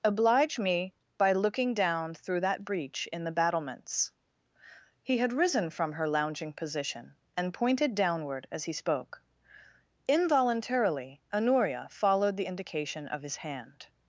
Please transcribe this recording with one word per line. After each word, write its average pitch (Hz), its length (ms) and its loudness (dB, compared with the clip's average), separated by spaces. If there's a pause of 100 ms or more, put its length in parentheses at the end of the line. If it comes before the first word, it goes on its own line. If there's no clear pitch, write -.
"Oblige 226 540 4
me 185 380 0 (240)
by 196 120 6
looking 208 440 2
down 165 400 0
through 180 240 -2
that 190 260 -2
breach 175 480 -6
in 170 100 -6
the 165 80 -4
battlements." 165 800 -2 (920)
He 254 160 0
had 240 120 0
risen 254 380 0
from 156 220 -2
her 156 160 -2
lounging 151 460 -2
position, 143 600 -6 (240)
and 180 160 -2
pointed 254 400 0
downward 165 580 0
as 160 120 -6
he 165 100 -4
spoke. - 480 -2 (840)
Involuntarily 247 1120 2 (100)
Honoria 208 600 2
followed 196 440 2
the 190 120 -2
indication 160 600 -6
of 143 140 -6
his 143 140 -8
hand. 131 520 -10 (220)